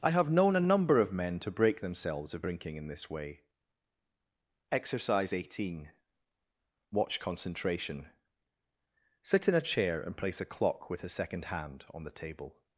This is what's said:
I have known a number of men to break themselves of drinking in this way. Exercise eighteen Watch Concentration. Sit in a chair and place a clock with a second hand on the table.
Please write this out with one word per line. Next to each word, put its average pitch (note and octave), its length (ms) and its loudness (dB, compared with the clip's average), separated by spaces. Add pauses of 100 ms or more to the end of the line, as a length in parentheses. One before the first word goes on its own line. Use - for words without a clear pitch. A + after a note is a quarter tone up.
I D3+ 60 4
have E3 220 2
known F#3+ 240 6
a F3+ 140 4
number F3 300 6
of G2 120 4
men F2+ 300 -2
to G2+ 100 -6
break A2 280 4
themselves D#2+ 540 -4
of E2+ 100 -8
drinking E2+ 360 -6
in D2+ 100 -10
this D2 240 -8
way. D2 300 -8 (1300)
Exercise A2+ 640 0
eighteen F2 560 -6 (1040)
Watch - 260 0
Concentration. F2 920 -4 (1120)
Sit - 260 2
in F3+ 60 4
a D#3+ 60 4
chair F2+ 400 0
and F2+ 160 -10
place F#2+ 240 -4
a F#2+ 80 -6
clock - 400 -2
with F2+ 140 -6
a F2+ 60 -8
second F2+ 380 -2
hand D2+ 460 -8
on D#2+ 120 -12
the - 80 -10
table. D2 500 -12 (140)